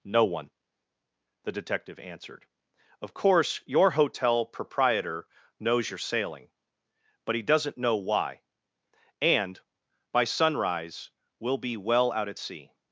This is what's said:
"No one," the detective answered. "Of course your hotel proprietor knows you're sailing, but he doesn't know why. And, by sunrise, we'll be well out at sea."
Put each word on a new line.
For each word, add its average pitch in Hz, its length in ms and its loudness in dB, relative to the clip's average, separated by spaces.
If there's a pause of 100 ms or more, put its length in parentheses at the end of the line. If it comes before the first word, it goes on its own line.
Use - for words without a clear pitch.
"No 110 220 4
one," 82 240 -6 (920)
the 107 80 -6
detective 95 480 -8
answered. - 460 -16 (560)
"Of 104 120 -12
course 180 520 2
your 165 260 4
hotel 123 540 2
proprietor 104 800 -2 (320)
knows 117 300 0
you're 92 80 -10
sailing, 85 520 -4 (760)
but 113 100 -2
he 117 60 -2
doesn't 147 360 0
know 123 180 2
why. 95 460 -2 (800)
And, 110 380 0 (520)
by 120 120 2
sunrise, 98 840 -2 (280)
we'll 123 200 -2
be 120 180 -6
well 117 360 2
out 107 160 -2
at 101 120 -10
sea." 78 340 -14 (200)